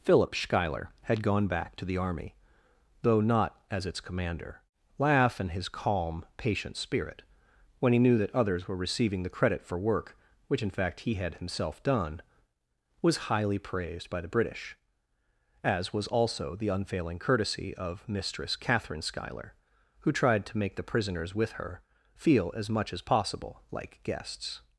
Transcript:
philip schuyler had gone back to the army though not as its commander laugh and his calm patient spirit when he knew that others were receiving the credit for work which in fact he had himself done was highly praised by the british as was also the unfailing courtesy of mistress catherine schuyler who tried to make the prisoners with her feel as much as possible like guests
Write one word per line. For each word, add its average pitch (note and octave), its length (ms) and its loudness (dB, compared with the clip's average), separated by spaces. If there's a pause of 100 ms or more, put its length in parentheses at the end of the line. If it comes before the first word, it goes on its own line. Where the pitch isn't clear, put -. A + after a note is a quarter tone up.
philip C#3 340 6
schuyler E2+ 560 0 (120)
had A2 200 2
gone G2+ 240 4
back E2+ 280 -2
to - 100 -8
the F2+ 120 -2
army F2+ 380 -4 (640)
though A2+ 200 6
not G#2+ 480 2
as G2 160 -2
its F2 160 -6
commander E2+ 600 -6 (360)
laugh C3+ 420 4
and F#2+ 120 -2
his F#2 180 -4
calm F2 560 -2 (120)
patient - 380 -4
spirit - 480 -6 (560)
when B2 140 4
he A#2+ 60 6
knew B2 180 8
that G2+ 180 2
others G2+ 320 2
were G2 100 -4
receiving F#2+ 460 0
the F2+ 80 -4
credit - 340 0
for F2 140 -4
work G2 380 -2 (340)
which B2 140 0
in G2 60 -2
fact F#2 300 -2
he A#2 140 -2
had F#2 220 -4
himself F2 480 -6
done F2+ 360 0 (840)
was E3 260 2
highly G#2 280 2
praised F2 540 -6
by F2+ 100 -2
the E2+ 60 -10
british - 500 -2 (840)
as F#2+ 300 0
was G#2 160 -2
also A2 480 0
the G#2+ 100 -4
unfailing F#2 540 -4
courtesy G#2 560 0
of F2+ 320 -8
mistress - 480 -4
catherine G#2+ 440 -2
schuyler - 540 -10 (460)
who - 100 2
tried A2+ 360 4
to - 120 -4
make G2+ 160 -2
the - 80 -8
prisoners G2 540 -2
with A2 160 0
her - 300 -10 (340)
feel A2 400 4
as G#2 120 -4
much G#2+ 240 -2
as G#2+ 80 -8
possible - 680 -2
like - 320 -10
guests - 600 -8 (160)